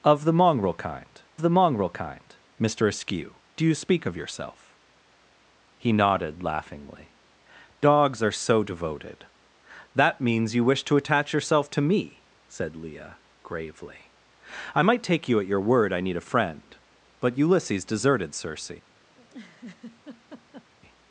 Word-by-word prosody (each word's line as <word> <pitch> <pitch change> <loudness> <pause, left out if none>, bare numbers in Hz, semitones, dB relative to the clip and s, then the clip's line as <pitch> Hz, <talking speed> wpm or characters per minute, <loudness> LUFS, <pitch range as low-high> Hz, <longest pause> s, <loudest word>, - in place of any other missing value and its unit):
"Of 150 0 +5
the 165 +1 +3
mongrel 165 - +4
kind - - -12 0.2
the 170 - +2
mongrel 170 - +3
kind, - - -12 0.2
Mister 110 -1 +1
Askew. 100 - -6 0.2
Do 160 - -2
you 160 -1 +3
speak 170 +2 0
of 90 - -5
yourself?" - - -12 1.0
He 115 0 0
nodded 95 -5 +1
laughingly. 75 -3 -9 0.7
"Dogs 145 -4 +4
are 105 -2 +1
so 110 +1 +1
devoted!" 85 -6 -10 0.7
"That - - +3
means 115 -2 0
you 120 - +3
wish 135 +2 +3
to 145 - +3
attach 145 +1 +1
yourself 150 -1 +1
to 145 - -1
me," 185 +6 -1 0.2
said 80 - -8
Leah, 80 -2 -15 0.2
gravely. 80 -1 -13 0.6
"I - - +4
might 235 +1 +3
take 170 -6 -1
you 120 -3 +3
at 100 - -1
your 100 0 -1
word 105 -2 +3
I 90 - -2
need 90 -1 -4
a 85 - -9
friend; - - -2 0.4
but 125 +1 -1
Ulysses 150 - +2
deserted 125 +8 0
Circe." - - -8
120 Hz, 135 wpm, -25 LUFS, 95-150 Hz, 1.0 s, Of